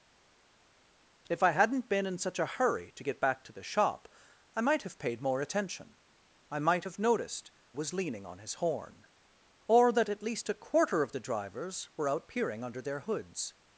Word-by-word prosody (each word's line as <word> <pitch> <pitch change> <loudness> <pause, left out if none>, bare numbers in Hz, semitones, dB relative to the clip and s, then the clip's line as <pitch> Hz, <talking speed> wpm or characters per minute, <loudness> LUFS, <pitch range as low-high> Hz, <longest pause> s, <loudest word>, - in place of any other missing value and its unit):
If 170 +2 -2
I 180 - +9
hadn't 225 - +4
been 195 -1 +2
in 185 -2 -4
such 185 +1 -3
a 165 - +2
hurry 255 +10 0
to - - -14
get - - -3
back - - +2
to - - -17
the - - -14
shop, - - +1 0.5
I - - 0
might 290 +5 +3
have 190 - -10
paid 115 -1 -3
more 135 -1 0
attention. 195 +6 -4 0.5
I 150 +1 -3
might 170 +3 +4
have 190 +1 -9
noticed 230 +1 +1 0.2
was 150 +6 -4
leaning 170 - -4
on 90 +2 -13
his 105 0 -6
horn. 165 -8 -3 0.6
Or 240 +2 +9
that 230 -3 +4
at 205 0 -4
least 225 -1 -3
a 210 - +1
quarter 310 - +3
of 130 - -4
the - - -5
drivers 105 - -5
were 150 -3 0
out 150 - -1
peering 175 - -3
under 125 +1 -7
their 140 +1 -5
hoods. 220 - -4
180 Hz, 190 wpm, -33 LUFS, 140-220 Hz, 0.6 s, I